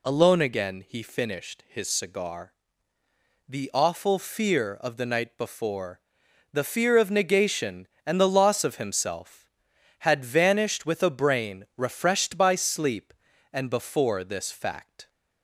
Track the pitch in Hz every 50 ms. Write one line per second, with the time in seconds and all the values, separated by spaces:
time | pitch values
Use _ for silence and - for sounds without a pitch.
0 | _ 131 139 147 170 180 185 175 151 127 113 113 101 95 95 92 92 _ - 117
1 | 107 - - - 123 110 98 85 - - - _ _ _ - 113 95 - - -
2 | - 90 92 98 90 87 85 85 90 95 _ _ _ _ _ _ _ _ _ _
3 | _ _ _ _ _ _ _ _ _ - 131 143 135 - - 135 147 170 170 -
4 | - 202 196 180 - - - - 220 202 180 139 110 101 101 - - 127 117 113
5 | 123 120 120 117 117 - _ _ 120 - - - 117 107 101 98 92 90 92 _
6 | _ _ _ _ _ _ _ _ _ _ - 143 139 - - 233 233 240 240 226
7 | 220 185 208 208 190 151 196 196 107 101 - - 120 104 90 90 92 _ _ _
8 | _ 151 170 185 190 190 190 196 196 202 208 - - 139 - - 117 101 - -
9 | - 95 85 85 85 - - _ _ _ _ _ _ _ _ _ _ _ _ _
10 | - 165 151 143 127 120 120 160 175 190 202 208 214 208 - - - 147 165 -
11 | 190 175 139 120 135 147 135 123 113 104 95 95 98 _ _ - 127 117 - -
12 | - 175 196 - - - - 165 190 185 185 180 - - - - 156 139 117 95
13 | _ _ _ _ _ _ _ _ _ _ - 135 135 123 123 120 - - - 156
14 | 139 117 104 92 92 92 101 92 - - - - - 101 76 - - _ _ -
15 | - _ _ _ _ _ _ _